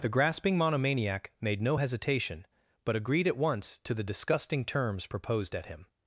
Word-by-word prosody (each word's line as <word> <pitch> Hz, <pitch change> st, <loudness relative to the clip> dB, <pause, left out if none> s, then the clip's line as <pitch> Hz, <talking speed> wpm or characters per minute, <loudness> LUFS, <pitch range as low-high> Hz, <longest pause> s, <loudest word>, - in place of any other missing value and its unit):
The 120 Hz, -, 0 dB
grasping 160 Hz, -, +3 dB
monomaniac 135 Hz, -, +1 dB
made 105 Hz, -2 st, -1 dB
no 130 Hz, +7 st, +2 dB
hesitation, 125 Hz, -, -1 dB, 0.4 s
but 115 Hz, -1 st, +1 dB
agreed 140 Hz, +12 st, +2 dB
at -, -, +1 dB
once 140 Hz, -7 st, 0 dB
to 120 Hz, -, -2 dB
the 110 Hz, -, -3 dB
disgusting 140 Hz, +7 st, +1 dB
terms 110 Hz, -9 st, -1 dB
proposed 105 Hz, -1 st, -3 dB
at -, -, -8 dB
him. -, -, -14 dB
125 Hz, 170 wpm, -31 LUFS, 105-145 Hz, 0.4 s, grasping